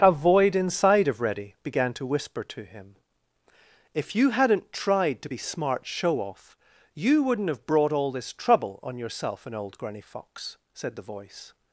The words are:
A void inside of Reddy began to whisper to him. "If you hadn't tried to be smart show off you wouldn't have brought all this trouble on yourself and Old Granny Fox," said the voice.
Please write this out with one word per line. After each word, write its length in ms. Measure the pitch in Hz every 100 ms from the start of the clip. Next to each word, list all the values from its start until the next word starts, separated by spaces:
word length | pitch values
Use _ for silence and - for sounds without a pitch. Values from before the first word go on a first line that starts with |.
A 80 | 190
void 440 | 151 165 190 196
inside 520 | 185 185 - 196 208 156
of 140 | 110
Reddy 320 | 117 101 101 _
began 320 | 139 131 127
to 140 | 120 131
whisper 360 | 139 - -
to 180 | 117 -
him. 320 | 98 110 98 98 _ _ _ _ _ _ _ _ _
"If 220 | 156 139
you 160 | 208 269
hadn't 420 | 220 262 202 _
tried 480 | - - 196 170 120
to 80 | -
be 100 | 123
smart 480 | - - 147 127
show 360 | - - 175 139
off 360 | 98 - _ _ _ _ _
you 260 | - 202 302
wouldn't 260 | 262 220 190
have 180 | 131 -
brought 240 | 156 147
all 220 | 151 139
this 180 | 127 -
trouble 460 | - - 214 110 98
on 160 | 127 123
yourself 480 | 117 - 123 101
and 80 | -
Old 240 | 110 101 -
Granny 240 | 110 104
Fox," 560 | - - - - - - _
said 220 | - 131
the 60 | 110
voice. 520 | 101 101 101 - - _ _